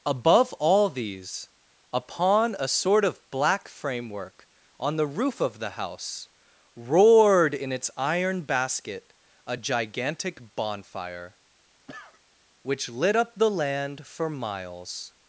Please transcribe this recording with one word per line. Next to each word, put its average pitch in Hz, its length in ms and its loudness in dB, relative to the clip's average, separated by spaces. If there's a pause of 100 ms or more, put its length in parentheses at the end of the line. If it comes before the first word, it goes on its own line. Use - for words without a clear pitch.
Above 160 480 4
all 190 360 4
these, 104 600 -8 (440)
upon 196 640 0
a 139 100 -2
sort 208 380 2
of 165 240 -2
black 151 380 0
framework 113 800 -8 (320)
on 143 160 -2
the 156 100 2
roof 190 340 -2
of 113 200 -2
the 107 120 -6
house, - 560 -10 (480)
roared 185 800 6
in 135 180 -4
its 127 240 -6
iron 180 460 -2
basket 127 720 -4 (320)
a 123 100 -6
gigantic 123 1000 -6
bonfire, 92 800 -8 (1300)
which 135 260 -6
lit 160 280 0
up 233 180 0
the 214 160 2
land 143 560 -4
for 160 220 -6
miles. 95 840 -10 (140)